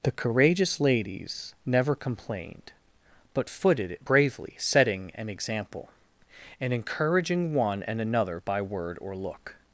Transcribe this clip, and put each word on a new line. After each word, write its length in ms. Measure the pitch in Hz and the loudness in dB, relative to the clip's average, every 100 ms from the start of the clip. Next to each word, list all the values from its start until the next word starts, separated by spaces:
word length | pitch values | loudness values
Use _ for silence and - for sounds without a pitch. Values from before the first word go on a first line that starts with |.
The 80 | 131 | 0
courageous 680 | - 123 117 147 175 185 - | 0 0 6 4 4 0 2
ladies 720 | 143 120 98 98 85 - - _ | 2 2 -2 -10 -12 -14 -14 _
never 320 | - 127 131 | 0 2 2
complained, 760 | 143 127 117 - 101 85 - - - _ _ _ - _ | -2 -4 -6 -6 -8 -8 -14 -20 -20 _ _ _ -20 _
but 160 | - - | -4 -4
footed 400 | - 196 139 92 | 2 2 4 0
it 160 | 82 | -8
bravely, 500 | - 135 143 - - - | 4 4 4 -2 -14 -6
setting 520 | - 143 120 95 90 | 2 4 4 2 -6
an 120 | - 110 | -8 -8
example, 640 | 92 - 110 101 - - _ _ _ _ - - - | -6 -4 -4 -4 -10 -14 _ _ _ _ -20 -20 -6
and 100 | 127 | -2
encouraging 840 | 123 - - 156 180 170 175 170 | -2 -4 -2 2 2 2 0 2
one 260 | 147 107 101 | 2 2 0
and 180 | 101 113 | -4 -2
another 440 | 110 117 92 85 | 0 0 0 -4
by 160 | - 101 | -4 -2
word 380 | 98 101 85 87 | -2 -4 -6 -6
or 140 | 98 | -8
look. 400 | 95 95 - - - _ | -6 -6 -8 -16 -20 _